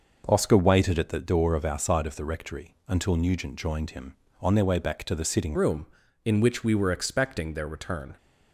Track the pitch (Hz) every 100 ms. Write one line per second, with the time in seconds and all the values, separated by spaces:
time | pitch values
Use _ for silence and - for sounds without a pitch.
0 | _ _ - 101 - 107 87 95 92 82
1 | 78 78 78 87 82 78 78 73 - 82
2 | 78 73 76 82 - 71 - _ - 90
3 | 98 85 85 90 69 - 82 78 78 -
4 | 65 - _ _ 90 107 95 87 76 -
5 | - 80 78 - 80 78 175 78 - _
6 | _ _ 113 107 120 120 117 104 95 90
7 | - - 131 - 80 78 76 78 - 85
8 | 67 - _ _ _